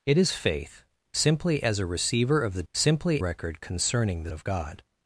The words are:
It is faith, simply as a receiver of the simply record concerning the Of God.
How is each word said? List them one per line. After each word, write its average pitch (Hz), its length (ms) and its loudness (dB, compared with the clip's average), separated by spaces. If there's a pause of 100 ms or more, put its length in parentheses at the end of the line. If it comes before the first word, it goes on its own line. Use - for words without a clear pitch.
It 143 140 4
is 185 140 4
faith, - 520 -4 (300)
simply 156 480 2
as 110 160 0
a 101 80 0
receiver 120 560 2
of 107 140 -2
the 92 80 -4 (100)
simply 156 480 2
record 85 440 -4
concerning 92 600 -2
the 85 100 -8
Of 76 140 -10
God. 87 400 -6 (220)